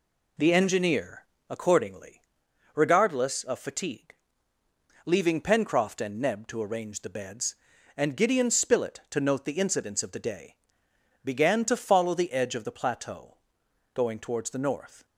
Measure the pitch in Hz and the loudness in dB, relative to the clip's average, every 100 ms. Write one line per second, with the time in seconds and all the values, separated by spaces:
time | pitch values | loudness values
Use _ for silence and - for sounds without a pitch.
0 | _ _ _ - 151 170 190 185 180 127 | _ _ _ 2 4 6 4 2 2 0
1 | 87 - _ _ _ 131 - 170 104 95 | -4 -18 _ _ _ -4 4 4 2 -12
2 | 73 _ _ _ _ _ _ - 151 175 | -20 _ _ _ _ _ _ 0 4 6
3 | 214 139 135 - 123 123 - - 180 110 | 4 0 -2 -4 -6 -8 -6 -6 -8 -8
4 | _ _ _ _ _ _ _ _ _ _ | _ _ _ _ _ _ _ _ _ _
5 | - 190 175 160 170 226 208 135 104 - | 0 2 2 0 2 2 4 0 0 -4
6 | 107 104 135 101 113 113 101 113 107 104 | -6 -2 -4 -4 -8 -6 -4 -6 -6 -10
7 | 104 104 98 110 - - _ _ _ - | -10 -10 -12 -8 -8 -8 _ _ _ -4
8 | 147 131 226 262 247 - - 220 107 - | -4 0 2 2 2 0 2 2 2 -8
9 | _ 147 139 135 - 151 196 135 107 104 | _ -2 0 0 -2 -2 -2 -2 -4 -6
10 | 101 110 117 98 69 _ _ _ _ _ | -6 -6 -8 -8 -16 _ _ _ _ _
11 | _ _ 135 131 156 220 226 240 - 190 | _ _ -8 2 4 4 0 -2 4 4
12 | 180 170 175 131 123 120 107 - 131 113 | 4 0 -2 0 -2 -4 -8 -4 -4 -4
13 | - 90 - _ _ _ _ _ _ - | -10 -12 -16 _ _ _ _ _ _ -2
14 | 120 110 - 117 113 131 139 104 - - | -2 -2 -6 -6 -6 -4 -4 -4 -10 -20
15 | _ | _